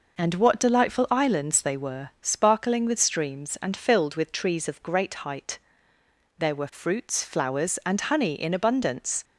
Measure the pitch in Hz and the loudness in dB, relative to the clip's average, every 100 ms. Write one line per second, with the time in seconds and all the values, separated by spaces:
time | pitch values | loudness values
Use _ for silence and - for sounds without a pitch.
0 | _ - 170 175 233 - 247 247 247 - | _ -2 -2 4 4 6 4 4 2 0
1 | 254 254 277 175 147 - 143 139 139 131 | 0 2 2 0 0 0 0 -4 -6 -8
2 | 139 _ - - 214 214 240 240 233 233 | -12 _ -6 4 4 4 2 0 0 0
3 | - 165 143 135 147 - 190 190 - 226 | 0 0 -4 -6 -10 -6 -4 -2 2 4
4 | 151 160 160 - 190 170 156 - - 175 | 4 -2 -4 -2 -2 -2 -4 -6 -2 -2
5 | 196 - 143 139 - - _ _ _ _ | -2 -8 -10 -10 -10 -14 _ _ _ _
6 | _ _ _ _ 160 143 143 - 170 214 | _ _ _ _ -2 -2 -6 -4 -2 -2
7 | - - - - 131 139 175 - 180 202 | -2 -6 -2 -2 0 -2 -2 -2 -2 -2
8 | - 302 202 143 160 180 220 262 170 123 | 0 0 0 -2 -4 0 0 2 -2 -2
9 | - - - | -6 -8 -8